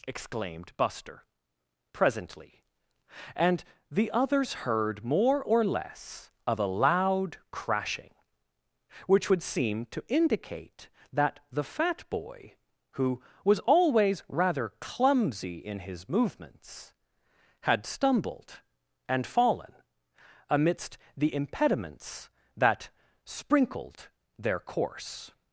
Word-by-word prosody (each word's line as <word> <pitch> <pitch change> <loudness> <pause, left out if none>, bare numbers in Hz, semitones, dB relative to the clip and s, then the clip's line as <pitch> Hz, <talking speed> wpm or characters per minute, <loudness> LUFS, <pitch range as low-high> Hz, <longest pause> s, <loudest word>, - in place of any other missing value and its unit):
exclaimed 85 -1 -8
Buster, - - -3 0.7
presently, - - -1 0.7
and 175 +1 +3 0.3
the 215 +2 +1
others 270 +3 +1
heard 110 -2 -1
more 245 - +3
or 225 +1 +4
less 200 - -6 0.2
of 115 -2 +1
a 100 - +1
loud 180 - +2
crashing, - - -3 0.9
which 195 +1 +4
would 185 -4 +4
seem 115 0 -2
to - - -9
indicate 315 +5 -1 0.2
that 145 -1 +1
the 145 +3 -2
fat 335 - -2
boy, - - -8 0.4
who 130 -1 -1 0.2
was 205 0 +5
always 235 - +5
rather 140 - 0
clumsy 185 - +1
in 105 -1 -8
his 90 -1 -11
movements, 225 +3 -3 0.7
had - - +2
stumbled 270 - -1 0.5
and 130 -1 0
fallen 240 -2 +2 0.8
amidst 155 +4 +1 0.2
the 150 +2 +1
impediments 145 - -2 0.3
that - - +3 0.3
sprinkled 265 -4 -1 0.3
their - - -1
course. - - -6
180 Hz, 100 wpm, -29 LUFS, -, 0.9 s, was